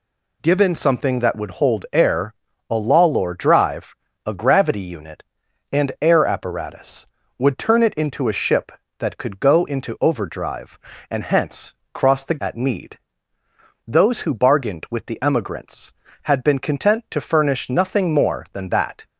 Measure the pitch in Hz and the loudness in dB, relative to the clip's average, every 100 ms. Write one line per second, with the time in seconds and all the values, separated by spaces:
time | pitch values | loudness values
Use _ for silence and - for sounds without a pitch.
0 | _ _ _ _ 156 180 190 170 147 123 | _ _ _ _ 0 2 2 2 0 2
1 | 139 127 113 107 104 - 139 110 - 156 | 0 0 0 0 -8 0 0 0 0 2
2 | 135 82 104 _ _ _ _ 113 107 151 | 2 2 -4 _ _ _ _ -4 2 4
3 | 175 123 90 90 143 160 85 73 - _ | 4 2 -2 -2 2 4 2 -2 -12 _
4 | _ _ - 98 117 165 156 107 92 82 | _ _ -8 -2 2 4 2 -2 -6 -10
5 | 78 76 _ _ _ _ _ 143 139 - | -12 -18 _ _ _ _ _ -2 -2 0
6 | 160 165 135 98 92 87 76 - - - | 2 4 2 -2 -4 -6 -8 -12 -18 -18
7 | - _ _ _ 135 135 - 233 226 - | -20 _ _ _ 0 0 0 2 2 -2
8 | 151 - 123 101 - 139 - - _ _ | -6 -2 -4 -2 0 -2 -2 -20 _ _
9 | 110 - 117 98 139 160 175 139 123 110 | -6 -6 -10 0 2 2 0 -6 -6 -2
10 | 151 123 95 95 80 62 65 - - - | 0 0 -6 -4 -6 -6 -12 -20 -20 -20
11 | - 110 - - 98 - - _ _ - | -8 -8 0 0 0 -10 -16 _ _ 0
12 | 135 135 - 151 95 - 135 101 - - | 2 2 -2 -4 -4 -2 -4 -4 -10 -20
13 | _ _ _ _ _ _ _ _ - 135 | _ _ _ _ _ _ _ _ 0 2
14 | 208 240 170 113 127 147 120 85 - 117 | 2 0 -4 2 4 4 0 -6 -6 -8
15 | - 117 143 131 95 80 - - - _ | -6 -4 0 0 -2 -10 -10 -16 -16 _
16 | _ _ - 139 151 139 - 143 202 226 | _ _ 0 2 2 0 -2 0 2 0
17 | _ 151 - 156 147 131 - 131 185 202 | _ -8 0 2 2 -2 -2 -2 0 0
18 | 180 151 107 67 - 98 92 104 80 - | 2 2 2 -2 -8 -10 -2 -2 -2 -8
19 | - | -20